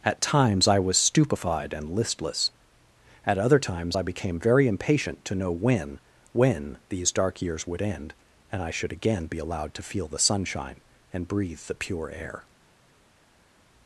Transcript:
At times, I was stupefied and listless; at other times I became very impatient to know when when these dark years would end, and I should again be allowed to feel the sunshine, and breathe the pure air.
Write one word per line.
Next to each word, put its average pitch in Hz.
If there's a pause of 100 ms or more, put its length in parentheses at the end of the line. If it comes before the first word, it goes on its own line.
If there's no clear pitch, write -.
At -
times, 117
I 101
was 92
stupefied 82
and 76
listless; - (760)
at 98
other 127
times 87
I 92
became 87
very 127
impatient 104
to 104
know 92
when 85 (340)
when 92 (100)
these 90
dark 95
years 82
would 87
end, 80 (380)
and 98
I 82
should -
again 85
be 80
allowed 78
to -
feel 87
the 76
sunshine, 80 (320)
and 87
breathe 98
the -
pure 80
air. - (1400)